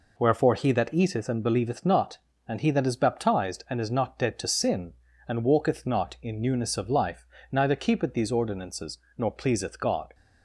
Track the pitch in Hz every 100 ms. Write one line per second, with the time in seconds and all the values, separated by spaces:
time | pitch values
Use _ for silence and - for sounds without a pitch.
0 | _ _ 120 110 127 110 139 117 117 160
1 | 123 117 107 113 113 120 117 120 175 175
2 | 101 - _ _ - 107 156 139 131 120
3 | 131 - 220 196 95 92 - 123 110 127
4 | 127 - 120 - 113 - 254 117 87 -
5 | _ _ - 117 117 151 151 147 127 113
6 | 90 - 117 107 120 127 113 - 98 143
7 | 90 - _ - - 131 139 143 - 233
8 | 147 120 110 120 113 95 90 - 80 -
9 | _ - 113 - 139 107 92 - 120 85
10 | 76 - _ _